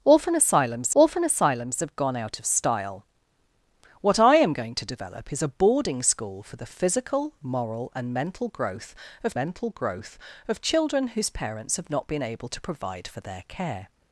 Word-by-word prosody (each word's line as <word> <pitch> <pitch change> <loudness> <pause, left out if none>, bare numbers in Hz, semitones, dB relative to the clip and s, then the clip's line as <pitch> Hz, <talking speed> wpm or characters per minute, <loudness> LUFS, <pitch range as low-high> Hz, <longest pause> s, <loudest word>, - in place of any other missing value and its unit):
Orphan 315 +4 +7
asylums 125 - +4
orphan 320 +4 +6
asylums 130 - +1
have 160 -2 -5
gone 135 -3 -1
out 110 -2 -6
of 115 - -11
style. 100 -3 0 1.0
What 200 +1 +3
I 240 +6 +9
am 310 - +5
going 120 -4 -7
to - - -3
develop 120 0 -11
is 145 - -3
a 155 - 0
boarding 190 - +2
school 100 -5 +1
for - - -16
the 120 - -12
physical, 255 - -1
moral, 125 -2 -5
and 125 -1 -6
mental 185 - -4
growth - - -7 0.3
of 230 - -4
mental 205 +7 -4
growth - - -7 0.3
of - - -4
children 295 -5 +1
whose 215 -3 -2
parents 110 0 -4
have 180 -3 -11
not 145 - -3
been 150 -3 -4
able 115 0 -8
to - - -8
provide 95 - -8
for - - -14
their 95 -1 -13
care. 125 - -8
145 Hz, 180 wpm, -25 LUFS, -, 1.0 s, I